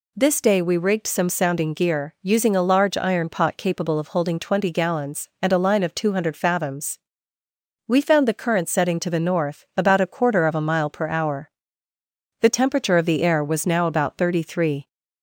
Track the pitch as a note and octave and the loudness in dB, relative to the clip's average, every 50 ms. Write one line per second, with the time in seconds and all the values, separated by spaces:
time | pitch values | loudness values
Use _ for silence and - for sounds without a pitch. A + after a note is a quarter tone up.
0 | _ _ _ G3+ B3+ D4+ - - - A3 G3+ F#3 F3 F3 F3+ E3+ E3 F#3+ G#3+ A3 | _ _ _ 0 2 2 2 2 2 2 2 4 2 0 0 0 2 0 0 0
1 | _ - - - F3+ F3 - - F#3+ F3 F3 E3 D#3+ D#3 D3+ - F3+ F3 D#3+ D3 | _ -6 -2 -2 -2 -2 0 0 0 0 0 0 -2 -4 -2 -2 -2 0 0 -2
2 | C#3+ D3 _ _ - F#3 G#3+ A#3 - A3+ G3 F#3 F3+ F#3 F#3 F#3+ G3+ G3 - - | -6 -8 _ _ -2 0 0 2 2 2 2 2 2 2 4 2 2 2 0 -2
3 | - F#3 F#3 F3 E3 E3 - - E3+ D3+ - - - G3 F3+ - F3 E3 D#3 D3+ | -2 0 0 0 -2 -4 -2 0 0 0 -2 -2 -4 -4 -2 -2 -2 -2 -2 -2
4 | D3+ - - F3+ E3+ F3 E3 E3 - - G3+ G3+ G3+ F3 D#3+ - E3 E3+ E3+ D#3 | -4 -2 -2 -2 -2 0 -2 -4 -2 -2 -2 -2 -2 -2 -2 -2 -2 0 -2 -4
5 | C#3+ C#3+ D3 - - _ _ _ - F#3 F#3+ F3 F3+ F#3+ G#3 G#3 F#3 D#3+ _ - | -4 -8 -10 -10 -12 _ _ _ 0 0 2 2 2 2 2 0 0 -2 _ -2
6 | - G#3+ F#3+ F#3+ E3 E3 D3 - - F3 F3 F3 D#3+ C#3 C3+ C#3+ - - - _ | -2 -2 -2 0 -4 -4 -4 -2 -2 -2 0 0 -4 -6 -8 -8 -10 -10 -10 _
7 | _ _ _ _ _ _ _ _ _ _ _ _ _ _ _ _ _ - A3+ C#4 | _ _ _ _ _ _ _ _ _ _ _ _ _ _ _ _ _ 0 0 0
8 | C#4+ - D#4 D4+ C#4 A#3+ G#3+ - - B3 A3+ F#3+ E3+ - - G3 F3+ F3+ F3 E3+ | 4 4 4 4 4 2 -2 -2 -2 0 0 0 -2 -2 -2 0 0 0 0 -2
9 | - F3 E3 D#3+ E3 F3 F#3 F3 D3+ C#3+ D3 - _ _ _ - F3 G3 G3 G3 | -4 -2 -2 -2 -2 0 -2 -2 -2 -4 -6 -12 _ _ _ 0 2 4 4 4
10 | F#3+ - - - B3 B3 G#3+ F#3 D#3+ D#3+ D#3 D#3 D3+ D#3 D#3+ D#3+ D3+ D3+ - - | 2 -2 -2 0 0 2 2 2 0 2 0 -2 -2 -2 -2 -2 -2 -4 -4 -6
11 | E3 D#3 D#3+ D#3+ D#3+ D3+ C#3+ C#3 D3+ _ _ _ _ _ _ _ _ _ _ _ | -6 -4 -2 -2 -2 -2 -4 -6 -10 _ _ _ _ _ _ _ _ _ _ _
12 | _ _ _ _ _ _ _ _ - A3+ - - B3+ C4+ - C#4 - - F3+ E3+ | _ _ _ _ _ _ _ _ 0 2 2 2 0 0 0 -2 0 2 2 2
13 | E3 E3+ D#3+ - - F3 E3 D3+ D3 D3 D#3+ D#3 - F#3 E3 E3+ F3 E3 D3+ D#3+ | 4 2 0 2 2 2 2 0 0 -2 -2 -2 0 0 0 2 0 0 0 0
14 | D3 C3 _ - F3+ F3 F3 E3+ D#3+ - - F3 E3+ D#3 C#3+ C#3 - _ _ _ | -2 -2 _ -2 -2 0 0 -2 -4 -4 -2 0 0 0 0 -4 -8 _ _ _
15 | _ _ _ _ | _ _ _ _